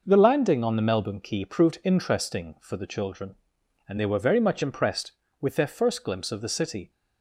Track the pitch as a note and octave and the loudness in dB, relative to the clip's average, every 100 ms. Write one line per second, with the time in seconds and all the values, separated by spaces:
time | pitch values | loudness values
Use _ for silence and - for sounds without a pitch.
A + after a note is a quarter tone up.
0 | - G3+ G#3+ D4 A3 C3 A#2 A2 A2 A2+ | 4 6 6 6 2 2 2 0 2 2
1 | G2+ G2 - G#2 F#2+ - E3 - F#3+ F#3 | 0 -8 -6 -6 -6 2 2 2 0 0
2 | - A#2+ - G2+ E2 - - F#2+ G2 - | 2 -2 -2 -8 -8 -16 -10 -10 -8 -6
3 | G2 - G2 F#2+ _ _ _ _ - G2+ | -6 -6 -14 -14 _ _ _ _ -10 -4
4 | G#2 G2+ A#2 A3+ G#3+ - C#3+ - A2 - | -2 0 2 2 2 0 -4 -2 -2 -2
5 | - _ _ _ C#3 - D3 - A#3+ - | -12 _ _ _ -4 -2 -4 0 -2 -2
6 | - F#2+ - G#2+ A2+ - E3 G#2 F2 _ | -6 -6 -6 -8 -6 -6 -6 -6 -12 _
7 | _ _ | _ _